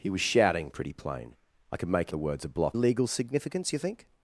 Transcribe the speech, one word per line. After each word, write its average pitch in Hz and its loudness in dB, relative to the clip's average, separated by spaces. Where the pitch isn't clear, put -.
"He 95 -2
was 92 0
shouting 85 4
pretty 71 -8
plain. 60 -8
I - -4
could - -4
make 87 2
the 80 -4
words 73 -2
a 76 -8
block 82 0
legal 120 4
significance, 135 -4
you 151 -2
think?" 190 -6